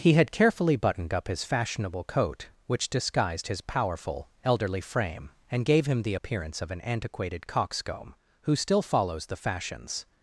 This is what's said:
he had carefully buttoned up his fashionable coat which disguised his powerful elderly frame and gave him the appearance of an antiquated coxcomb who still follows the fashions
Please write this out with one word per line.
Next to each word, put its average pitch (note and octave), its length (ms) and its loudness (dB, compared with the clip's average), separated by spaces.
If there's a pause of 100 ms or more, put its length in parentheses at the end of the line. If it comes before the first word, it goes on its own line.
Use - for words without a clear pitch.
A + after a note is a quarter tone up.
he E3+ 120 8
had D#3+ 180 6
carefully F3 460 4
buttoned F#2 360 0
up F2+ 140 0
his F#2 160 -4
fashionable G2+ 600 -2
coat - 420 0 (180)
which - 240 -2
disguised G2 600 0
his G2+ 120 -4
powerful E2+ 680 -2 (140)
elderly G2+ 380 2
frame F2 480 -4 (220)
and B2 120 0
gave D3+ 220 6
him C3+ 160 2
the G2+ 140 0
appearance F2 480 -4
of F2 100 -4
an F2+ 120 -6
antiquated A2 640 -4
coxcomb - 680 -4 (280)
who D3+ 120 2
still G3 260 2
follows F#2 460 -2
the F#2+ 80 -6
fashions - 720 -8 (180)